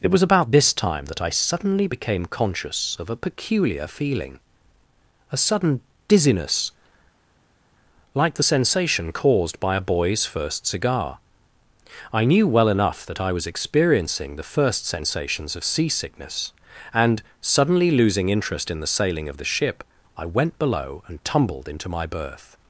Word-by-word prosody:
It - - +1
was 190 0 +5
about 185 -5 +4
this 145 -1 +7
time - - -3
that - - -8
I - - -2
suddenly 195 +3 +1
became 100 - -4
conscious 105 -5 -3
of - - -10
a 115 - -5
peculiar 190 - -2
feeling, 130 - -5 1.0
a 135 - -2
sudden 165 - +2 0.3
dizziness, 165 - +4 1.4
like 155 +3 +2
the 145 - +2
sensation 145 - +3
caused - - +1
by 95 0 -1
a 95 - 0
boy's 90 +3 0
first - - -5
cigar. - - -1 1.0
I 110 0 +2
knew 195 - +5
well 115 -8 +5
enough 100 0 0
that - - -8
I 95 -1 -1
was 85 -1 -4
experiencing 90 - +1
the 80 - -10
first - - 0
sensations 75 +2 -3
of 90 - -8
seasickness, 160 -3 -2 0.4
and, 115 -1 +3 0.2
suddenly 175 +5 +4
losing 105 - +3
interest 105 +1 -2
in 80 -3 -6
the 75 - -8
sailing 85 -7 0
of 70 - -11
the 75 - -11
ship, - - -1 0.3
I 80 - -9
went 155 - -1
below 135 -7 -3
and - - -15
tumbled 65 -1 0
into 75 +5 -9
my 85 -1 -5
berth. 80 - -10
115 Hz, 150 wpm, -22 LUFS, -, 1.4 s, this